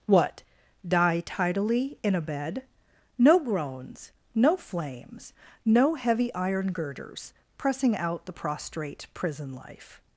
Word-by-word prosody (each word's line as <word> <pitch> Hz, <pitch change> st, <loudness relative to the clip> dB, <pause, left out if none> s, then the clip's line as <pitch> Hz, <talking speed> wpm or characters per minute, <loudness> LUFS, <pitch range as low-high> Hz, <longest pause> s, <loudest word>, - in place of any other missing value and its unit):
What? -, -, +4 dB, 0.4 s
Die 175 Hz, -1 st, +4 dB
tidily 210 Hz, +9 st, -1 dB
in 205 Hz, -3 st, +2 dB
a 175 Hz, -, 0 dB
bed? 155 Hz, -, -6 dB, 0.5 s
No 300 Hz, +9 st, +9 dB
groans! 155 Hz, -, -5 dB, 0.2 s
No 275 Hz, +11 st, +5 dB
flames! 170 Hz, -, -9 dB, 0.3 s
No 245 Hz, +8 st, +5 dB
heavy 240 Hz, -2 st, 0 dB
iron 190 Hz, +1 st, -1 dB
girders 160 Hz, -6 st, -8 dB, 0.2 s
pressing 265 Hz, -4 st, +1 dB
out 170 Hz, 0 st, -4 dB
the 185 Hz, -, -9 dB
prostrate 150 Hz, -2 st, -7 dB
prison 145 Hz, -6 st, -6 dB
life 130 Hz, -, -17 dB
185 Hz, 120 wpm, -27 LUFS, 160-240 Hz, 0.5 s, No